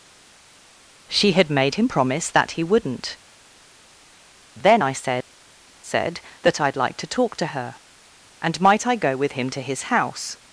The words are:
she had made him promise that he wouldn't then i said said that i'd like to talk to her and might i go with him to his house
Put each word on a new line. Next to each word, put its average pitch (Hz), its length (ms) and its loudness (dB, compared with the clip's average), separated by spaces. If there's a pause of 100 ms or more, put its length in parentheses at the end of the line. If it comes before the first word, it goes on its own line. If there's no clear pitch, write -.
(1080)
she - 240 2
had 165 180 4
made 139 260 2
him 233 120 2
promise 139 420 0
that - 220 2
he 165 120 -4
wouldn't 165 540 -2 (1400)
then 185 300 4
i 135 120 0
said 127 280 -4 (600)
said - 400 -4 (220)
that 170 180 2
i'd 139 160 0
like 123 180 -2
to - 120 -10
talk - 280 -2
to 170 120 -4
her 131 280 -8 (680)
and 160 200 -2
might 202 260 6
i 247 80 2
go 143 220 0
with 139 160 -2
him 131 160 -4
to 135 120 -8
his 131 220 -6
house - 540 -4 (140)